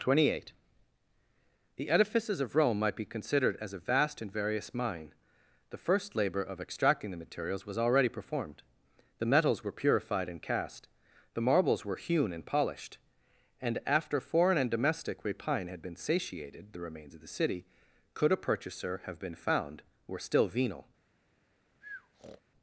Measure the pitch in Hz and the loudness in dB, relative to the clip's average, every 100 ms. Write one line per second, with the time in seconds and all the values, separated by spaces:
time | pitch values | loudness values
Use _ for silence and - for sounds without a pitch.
0 | - 143 139 80 - - _ _ _ _ | 4 4 4 2 -6 -20 _ _ _ _
1 | _ _ _ _ _ _ _ - 139 170 | _ _ _ _ _ _ _ -10 0 2
2 | 208 233 226 165 127 147 139 104 107 - | 4 2 0 -2 2 4 4 4 2 0
3 | 107 113 - 143 127 95 104 95 101 127 | -6 -6 0 2 2 0 -6 -6 0 2
4 | 147 - 104 104 104 107 - 123 120 85 | 2 -2 -6 -2 0 -2 -4 -4 -2 -4
5 | 78 _ _ _ _ _ _ 98 - 196 | -10 _ _ _ _ _ _ -6 0 0
6 | - 117 101 95 90 90 82 - 135 147 | 2 0 0 0 -4 -6 -8 2 2 2
7 | 104 87 80 - 85 95 104 101 117 135 | -4 -8 -8 -6 -4 -4 -4 -2 2 4
8 | 127 - - 147 82 76 _ _ _ _ | 2 -2 -6 -6 -6 -12 _ _ _ _
9 | _ _ 113 143 156 113 104 - 143 113 | _ _ 2 4 4 0 -2 0 2 2
10 | - 101 90 85 - 117 82 - - _ | 0 -2 -2 -6 -4 -2 -4 -10 -20 _
11 | _ - _ - 117 156 165 107 104 92 | _ -20 _ -2 4 4 4 2 0 -6
12 | - 170 110 85 - 147 117 71 - - | 0 2 2 -2 -2 0 0 -4 -14 -18
13 | _ _ _ _ _ _ 127 113 - 147 | _ _ _ _ _ _ -2 -2 2 0
14 | - 139 - 165 180 170 127 113 139 160 | 2 -4 0 2 4 4 2 2 0 0
15 | - - 104 98 - 123 87 90 90 85 | -6 -4 -4 -4 -2 -2 -2 -8 -10 -8
16 | - 175 - 87 71 71 104 87 85 78 | -2 0 -2 -8 -10 -12 -12 -8 -8 -8
17 | 76 80 - - 160 92 - _ _ _ | -14 -16 -14 -2 0 0 -8 _ _ _
18 | _ - 151 185 - 110 95 - 92 95 | _ 0 2 2 0 0 -2 -6 -6 -6
19 | - 82 92 82 - 156 76 76 _ _ | -8 -8 -8 -6 -2 -2 -2 -12 _ _
20 | - 95 - 143 104 104 127 76 - _ | -10 -8 2 2 4 2 0 -2 -12 _
21 | _ _ _ _ _ _ _ _ - - | _ _ _ _ _ _ _ _ -16 -16
22 | _ _ - - _ _ | _ _ -20 -20 _ _